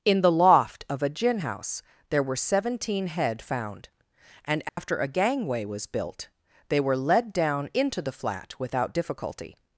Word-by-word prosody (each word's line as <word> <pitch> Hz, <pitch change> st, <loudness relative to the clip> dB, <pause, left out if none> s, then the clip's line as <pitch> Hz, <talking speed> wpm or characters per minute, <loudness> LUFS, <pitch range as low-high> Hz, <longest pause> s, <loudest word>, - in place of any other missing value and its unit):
In 195 Hz, -2 st, +5 dB
the 180 Hz, -1 st, +7 dB
loft 175 Hz, +3 st, +7 dB
of 140 Hz, 0 st, -4 dB
a 140 Hz, -, +2 dB
gin 230 Hz, +10 st, +1 dB
house 150 Hz, -11 st, -5 dB, 0.3 s
there 145 Hz, -2 st, +3 dB
were 130 Hz, -1 st, -4 dB
seventeen 200 Hz, -, 0 dB
head 155 Hz, -10 st, -2 dB
found, 110 Hz, -8 st, -6 dB, 0.6 s
and 150 Hz, +1 st, 0 dB
after 175 Hz, -, -4 dB
a 140 Hz, -, -1 dB
gangway 190 Hz, -, 0 dB
was 105 Hz, 0 st, -6 dB
built -, -, -6 dB, 0.4 s
they 145 Hz, -, +3 dB
were 135 Hz, -2 st, +2 dB
led 195 Hz, -, +3 dB
down 145 Hz, -5 st, 0 dB
into 265 Hz, -7 st, +1 dB
the 135 Hz, -5 st, -5 dB
flat 110 Hz, -7 st, -6 dB
without 130 Hz, +2 st, -2 dB
difficulty. 170 Hz, 0 st, -5 dB
150 Hz, 165 wpm, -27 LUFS, 130-195 Hz, 0.6 s, the